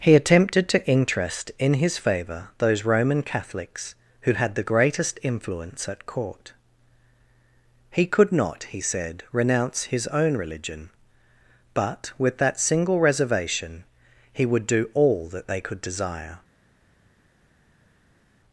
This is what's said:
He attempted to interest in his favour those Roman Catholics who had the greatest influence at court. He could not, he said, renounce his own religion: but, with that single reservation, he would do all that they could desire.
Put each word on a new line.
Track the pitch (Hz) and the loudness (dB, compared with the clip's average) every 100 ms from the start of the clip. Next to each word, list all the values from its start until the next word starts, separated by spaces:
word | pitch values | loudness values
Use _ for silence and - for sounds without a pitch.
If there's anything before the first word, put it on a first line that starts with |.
He | - | 8
attempted | 151 - 175 190 190 180 | 6 8 6 6 0 2
to | 190 - | 0 4
interest | 131 131 - 90 - - - | 2 2 -2 -4 -8 -12 -2
in | 135 | 0
his | 139 170 - | 2 0 0
favour | 120 92 82 82 90 _ | 0 0 -4 -12 -12 _
those | 117 104 | 0 2
Roman | 110 113 127 143 | 2 2 2 0
Catholics | - 117 - 98 87 - - - _ _ | -2 -6 -6 -10 -10 -14 -16 -18 _ _
who | - | -2
had | 104 117 | 0 0
the | 110 | -2
greatest | 104 113 135 - 165 - | 0 2 2 0 -6 -4
influence | 135 117 - 87 85 - - | -6 -6 -6 -8 -8 -10 -10
at | 98 - | -10 -10
court. | - 101 - - _ _ _ _ _ _ _ _ _ _ _ _ _ _ | -8 -8 -10 -20 _ _ _ _ _ _ _ _ _ _ _ _ _ _
He | - 180 | -2 0
could | - 202 | 4 4
not, | 170 92 - - | 4 0 -4 -12
he | 98 | -8
said, | - 95 82 85 - | -6 -4 -6 -10 -6
renounce | 120 120 123 127 - | 0 2 2 0 -6
his | - 127 117 | -4 -4 -2
own | 151 156 | -2 0
religion: | 131 82 78 - 78 80 _ _ _ _ _ _ _ _ | -2 -6 -10 -12 -12 -16 _ _ _ _ _ _ _ _
but, | - 104 - - - | -2 -2 -4 -14 -2
with | 127 - | -2 2
that | 135 - | -2 0
single | - 160 175 185 | 0 0 0 2
reservation, | 156 135 131 107 85 - 85 82 - _ _ _ _ | 2 2 0 0 -2 -6 -8 -16 -20 _ _ _ _
he | - 123 | -2 0
would | 117 107 | 2 2
do | 113 117 | 0 0
all | 147 147 98 82 | 2 4 2 -4
that | 90 - | -10 -6
they | 95 | -6
could | - 92 | -6 -10
desire. | - 90 95 82 80 85 _ _ _ _ _ _ _ _ _ _ _ _ _ _ _ _ _ _ _ _ _ | -8 -6 -6 -6 -12 -16 _ _ _ _ _ _ _ _ _ _ _ _ _ _ _ _ _ _ _ _ _